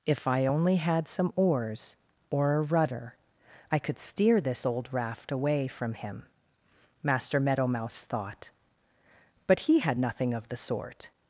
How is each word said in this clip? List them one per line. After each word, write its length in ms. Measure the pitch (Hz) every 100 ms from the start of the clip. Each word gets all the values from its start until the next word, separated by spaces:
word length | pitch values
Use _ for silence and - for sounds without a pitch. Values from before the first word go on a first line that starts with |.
| -
"If 180 | 143
I 220 | - 131 131
only 300 | 147 175 185
had 320 | 160 165 156
some 220 | - 180 -
oars, 640 | 190 135 110 110 - - _ _ _
or 240 | 143 143
a 80 | 147
rudder, 560 | 151 165 156 120 120 - _ _ _ - -
I 80 | 151
could 180 | - 135
steer 420 | - - 214 233
this 240 | 131 123
old 300 | 131 120 127
raft 380 | 131 117 113 -
away 340 | 135 143 147 131
from 300 | - 117 113
him," 320 | 104 - - _ _ _ _ _ _ _
Master 380 | 151 131 - 143
Meadow 260 | 139 135 127
Mouse 380 | 120 113 -
thought. 480 | - 113 98 - - _ _ _ _ _ _ - _ _ -
But 140 | 185
he 180 | - 311
had 200 | 170 123
nothing 360 | 123 - 123
of 160 | 117 -
the 80 | 120
sort. 540 | - 113 - - - _